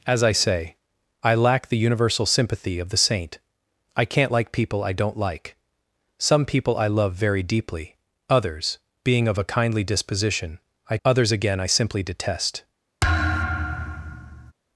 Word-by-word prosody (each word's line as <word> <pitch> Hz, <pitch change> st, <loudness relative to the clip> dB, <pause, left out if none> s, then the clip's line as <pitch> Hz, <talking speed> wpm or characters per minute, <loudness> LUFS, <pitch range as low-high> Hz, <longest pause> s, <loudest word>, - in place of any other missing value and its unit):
As 125 Hz, -1 st, +2 dB
I 115 Hz, -, +6 dB
say, 85 Hz, -4 st, +1 dB, 0.5 s
I 115 Hz, 0 st, +4 dB
lack 125 Hz, +3 st, +3 dB
the 120 Hz, -, 0 dB
universal 115 Hz, -1 st, +2 dB
sympathy 90 Hz, -2 st, +1 dB
of 90 Hz, 0 st, -7 dB
the -, -, -5 dB
saint. 100 Hz, -8 st, +3 dB, 0.6 s
I 115 Hz, -, +2 dB
can't 135 Hz, 0 st, +1 dB
like 115 Hz, -3 st, 0 dB
people 110 Hz, -3 st, -2 dB
I 100 Hz, -2 st, -3 dB
don't 105 Hz, +2 st, -3 dB
like. 95 Hz, -7 st, -6 dB, 0.6 s
Some 150 Hz, -2 st, +4 dB
people 125 Hz, -3 st, 0 dB
I 110 Hz, -, +1 dB
love 105 Hz, -3 st, 0 dB
very 100 Hz, 0 st, 0 dB
deeply; 90 Hz, -5 st, -5 dB, 0.3 s
others, 110 Hz, -12 st, +1 dB, 0.2 s
being 120 Hz, -2 st, +3 dB
of 105 Hz, -, 0 dB
a 100 Hz, -3 st, -3 dB
kindly 115 Hz, -3 st, 0 dB
disposition, 95 Hz, -3 st, -2 dB, 0.3 s
I; 110 Hz, -, -1 dB
others 130 Hz, -3 st, +4 dB
again 100 Hz, -3 st, 0 dB
I 95 Hz, -, -3 dB
simply 105 Hz, 0 st, +2 dB
detest. 90 Hz, -1 st, -4 dB
110 Hz, 145 wpm, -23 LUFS, 95-120 Hz, 0.6 s, I